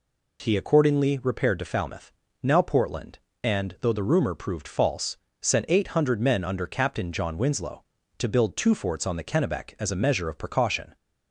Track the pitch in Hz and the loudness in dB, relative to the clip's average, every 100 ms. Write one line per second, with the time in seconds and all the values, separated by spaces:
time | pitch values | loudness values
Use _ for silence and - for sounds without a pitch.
0 | _ _ _ _ - 101 - 147 151 143 | _ _ _ _ -2 0 4 4 6 2
1 | 139 139 127 120 127 90 - 107 76 - | 2 0 -2 0 0 0 -2 -4 -4 -8
2 | - _ _ _ 127 160 175 139 95 73 | -18 _ _ _ 2 2 4 0 0 -4
3 | - - _ _ 120 101 98 - 120 107 | -10 -20 _ _ -2 0 -2 -2 -2 0
4 | 98 175 117 82 - 85 - - 98 71 | 2 2 2 -2 -4 -6 -4 0 0 0
5 | - - _ _ - 120 - 185 190 165 | -8 -10 _ _ 0 0 2 0 2 0
6 | 139 110 127 107 87 95 87 - 131 - | 0 2 2 2 0 -4 -4 -2 -2 -2
7 | 90 80 85 80 135 143 80 - _ _ | -4 -2 -4 0 -2 -2 -6 -10 _ _
8 | _ _ 117 123 110 - 226 220 92 80 | _ _ 0 2 2 2 2 2 0 -2
9 | 98 85 - 160 110 - - - 107 92 | -2 -4 -2 -2 0 -4 -6 -8 -4 0
10 | 131 117 82 78 - - 113 - - _ | 0 0 -2 -6 -4 0 0 -2 -8 _
11 | _ _ _ | _ _ _